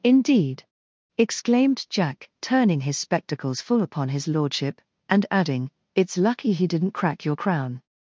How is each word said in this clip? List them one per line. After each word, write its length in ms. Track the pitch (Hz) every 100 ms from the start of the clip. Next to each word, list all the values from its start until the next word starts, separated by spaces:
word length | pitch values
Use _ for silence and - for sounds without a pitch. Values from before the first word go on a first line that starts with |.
'Indeed!' 600 | 247 269 254 254 139 131 _ _ _ _ _ -
exclaimed 680 | 226 - - 240 269 262 -
Jack, 400 | - 160 135 - _
turning 400 | - 262 226 151
his 160 | 135 139
spectacles 640 | - 170 - 147 135 127
full 240 | - 240
upon 280 | 180 147 135
his 180 | 143 160
lordship, 540 | 156 143 - 139 - _ _ -
and 160 | 196 196
adding, 400 | 196 160 131 131 _ _
'it's 240 | - 185 180
lucky 340 | 202 240 247
he 140 | 175 180
didn't 280 | 165 185
crack 300 | - 170 -
your 120 | 151
crown.' 500 | 147 202 165 127 123 _ _